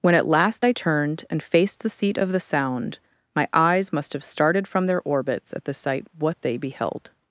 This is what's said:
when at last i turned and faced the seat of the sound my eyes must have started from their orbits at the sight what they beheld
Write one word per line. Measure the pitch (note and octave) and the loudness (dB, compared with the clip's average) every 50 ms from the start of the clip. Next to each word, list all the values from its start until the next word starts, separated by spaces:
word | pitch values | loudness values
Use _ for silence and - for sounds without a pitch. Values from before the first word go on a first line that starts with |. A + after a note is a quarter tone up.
when | - F3 E3+ | 4 4 4
at | D#3 - | 4 4
last | - D#3+ D#3 F3 G#3+ A3+ - - | 4 2 2 2 2 0 0 0
i | B3 | 0
turned | A#3+ - - E3+ D#3 D3 D3 D3 D#3 D#3+ - | 0 0 0 0 0 2 0 0 -4 -6 -6
and | _ D#3+ D#3 | _ -6 -6
faced | - - - E3 F#3 G#3 - _ | -2 2 2 2 2 2 -2 _
the | - A3 | -8 -8
seat | - - G#3 G3+ G3+ - | -4 -2 -2 -2 0 0
of | G3 F#3 | -2 0
the | F#3 F#3 | -2 -4
sound | - - - C#3+ C3+ C3 B2+ B2 - - - - _ _ _ _ _ _ _ | -4 -2 -2 -2 0 0 -2 -4 -4 -6 -10 -12 _ _ _ _ _ _ _
my | D3+ D3 - | -2 -2 0
eyes | - D#3+ D#3+ E3+ F3+ F#3+ G3 - | 2 2 4 4 2 2 0 -2
must | - D3 C#3+ - - | -4 -6 -4 -6 -10
have | C#3 - | -10 -10
started | - - - D#3 D#3 E3+ G3 G3 | -10 -2 2 2 2 2 0 -4
from | - - F#3+ F#3 | -2 -2 -2 0
their | F#3 F#3 - | 0 0 -2
orbits | - - D3 C3+ B2+ C3 A#2+ - _ _ - | -2 -2 -2 -2 0 -2 -4 -4 _ _ -12
at | - _ | -8 _
the | - C#3 | -8 -10
sight | - - C#3+ C3+ - - - _ D#3+ | -6 -4 -4 -4 -4 -6 -12 _ -4
what | D3+ D#3 E3+ _ - | -2 -2 -2 _ -4
they | C#3+ A#2+ | -4 -4
beheld | B2 C#3 C3 C3 - A#2 D#2 - - _ - _ _ _ _ | -4 -6 -8 -6 -4 -6 -4 -4 -8 _ -16 _ _ _ _